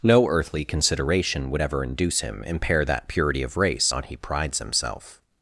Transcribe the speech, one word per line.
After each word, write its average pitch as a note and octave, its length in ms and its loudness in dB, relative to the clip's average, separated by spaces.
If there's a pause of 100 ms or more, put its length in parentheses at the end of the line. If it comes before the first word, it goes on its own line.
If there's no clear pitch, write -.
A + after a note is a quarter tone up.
No A#2 240 8
earthly D#2 380 0
consideration - 840 0
would D2 100 -2
ever C#2+ 240 -2
induce C2+ 380 -2
him G#1 220 -10
impair D#2+ 420 0
that B1+ 220 -2
purity C#2+ 340 0
of B1+ 160 -6
race D#2 340 2
on C2 140 -4
he - 120 -12
prides D2 440 -4
himself. - 600 -6 (220)